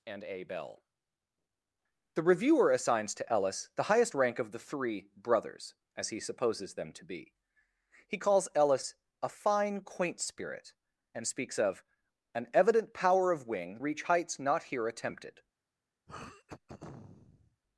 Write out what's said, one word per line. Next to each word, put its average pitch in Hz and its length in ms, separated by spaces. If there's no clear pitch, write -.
and 101 180
A. 92 200
Bell. 78 400
The 165 80
reviewer 185 480
assigns 117 440
to - 180
Ellis 98 420
the 139 80
highest 226 320
rank 123 240
of 110 120
the 113 80
three 113 560
"brothers," 101 600
as 98 140
he 110 100
supposes 101 540
them 80 200
to - 120
be; 80 300
he 208 100
calls 196 380
Ellis 143 400
"a 131 80
fine, 208 540
quaint - 360
spirit;" - 540
and 117 140
speaks - 320
of 101 240
"an 117 180
evident 202 440
power 185 360
of 147 140
wing 101 360
reach 147 260
heights 175 380
not 143 240
here 113 240
attempted." - 540